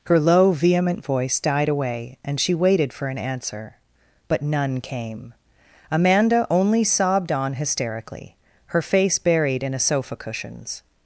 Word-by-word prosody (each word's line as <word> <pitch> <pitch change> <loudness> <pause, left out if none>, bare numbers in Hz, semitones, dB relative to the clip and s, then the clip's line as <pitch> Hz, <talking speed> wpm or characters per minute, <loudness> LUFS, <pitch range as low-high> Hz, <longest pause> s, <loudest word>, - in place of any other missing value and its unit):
Her 170 -1 +4
low, 175 +4 +5
vehement 175 +1 +1
voice 130 -2 -1
died 150 -1 0
away, 130 -3 -4
and 140 0 -4
she 180 - +2
waited 175 -5 +2
for 140 - -7
an 135 0 -6
answer; 120 -5 -7 0.5
but - - -1
none 140 -3 -2
came. 120 -1 -10 0.6
Amanda 200 +8 +3
only 205 +6 +3
sobbed 195 -3 +2
on 135 -2 -2
hysterically, 120 -5 -5 0.3
her 170 - 0
face 190 +2 +2
buried 155 -7 +1
in 135 -1 -4
a 130 - -5
sofa 135 -1 0
cushions. - - -9
145 Hz, 145 wpm, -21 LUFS, 130-180 Hz, 0.6 s, low